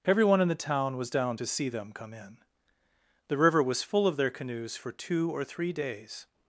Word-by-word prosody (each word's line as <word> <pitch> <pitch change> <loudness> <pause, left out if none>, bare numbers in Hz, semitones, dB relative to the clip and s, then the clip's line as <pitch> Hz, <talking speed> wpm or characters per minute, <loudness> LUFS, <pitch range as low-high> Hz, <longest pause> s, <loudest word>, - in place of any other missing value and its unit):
Everyone 195 0 +6
in 185 - +4
the 165 - +1
town 140 -4 -2
was 125 -1 -5
down 125 -4 0
to 120 - -7
see 140 +4 -1
them 110 -4 -7
come 110 0 -13
in. 110 0 -17 0.9
The 145 - -2
river 165 +1 +7
was 130 -3 0
full 205 -1 +2
of 180 - +1
their 140 -2 +1
canoes 120 -4 -8
for 125 - -10
two 165 -1 -2
or 150 - -4
three 170 +5 -5
days. 130 -9 -7
135 Hz, 215 wpm, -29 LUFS, 120-165 Hz, 0.9 s, river